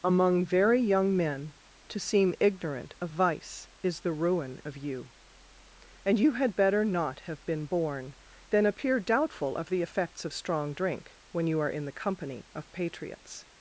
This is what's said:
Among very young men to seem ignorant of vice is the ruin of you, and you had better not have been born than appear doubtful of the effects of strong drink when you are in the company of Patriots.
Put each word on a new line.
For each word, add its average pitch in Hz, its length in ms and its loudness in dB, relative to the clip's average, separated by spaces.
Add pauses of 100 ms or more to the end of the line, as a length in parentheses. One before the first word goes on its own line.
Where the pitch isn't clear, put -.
Among 180 440 4
very 214 340 4
young 196 340 2
men 151 380 0 (340)
to - 120 -8
seem 196 400 2
ignorant 175 600 0
of 170 120 -6
vice 165 580 -2 (160)
is 180 160 -2
the 170 140 -2
ruin 156 500 -2
of 143 140 -10
you, 131 340 -8 (920)
and 196 120 4
you 254 140 6
had 233 240 0
better 202 300 4
not 170 400 0
have 160 180 -8
been 156 220 -2
born 143 500 -2 (340)
than 208 160 4
appear 254 360 0
doubtful 226 560 0
of 165 100 -6
the 185 140 -2
effects - 440 -4
of 151 80 -4
strong 147 440 -4
drink - 420 -6 (140)
when 165 160 -2
you 160 120 0
are 147 120 0
in 147 140 -6
the 139 60 -8
company 143 600 -8
of - 180 -12
Patriots. - 760 -10 (140)